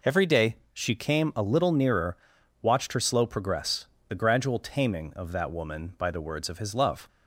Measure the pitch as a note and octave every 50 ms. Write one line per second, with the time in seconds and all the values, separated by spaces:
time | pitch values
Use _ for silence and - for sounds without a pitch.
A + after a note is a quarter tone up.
0 | - C3+ C#3+ G3 G3 E3 D#3 A#2+ A2 A#2 - - _ _ _ - - - A2+ -
1 | - - D3 D#3 D#3 D#3 - A2+ G#2 G2+ B2 E3 F3 F3+ E3 C#3+ C3+ C3 A#2 F2+
2 | E2 F2+ F2 _ _ _ _ _ _ _ _ _ - A2 A#2+ C#3 - - - B2+
3 | - - B2+ A#2+ A#2+ A2+ - A2 F#2 G2 F2+ D2+ - - - - - _ _ _
4 | _ _ A2 F2+ A2+ A2+ A2+ C3 B2+ C3+ A#2+ G#2+ - - - C#3+ C3+ A#2+ F#2+ D#2+
5 | D#2 D2+ - - F2+ E2 F2 F2+ E2+ C#2 E2 E2+ D#2+ D#2 D2+ D#2 E2 F2+ F2+ _
6 | F2+ F2 E2+ E2+ D2+ D#2+ D#2+ D#2 D#2 - E2+ - A2 G2+ G2+ B2 C#3 G#2 C2+ -
7 | - _ _ _ _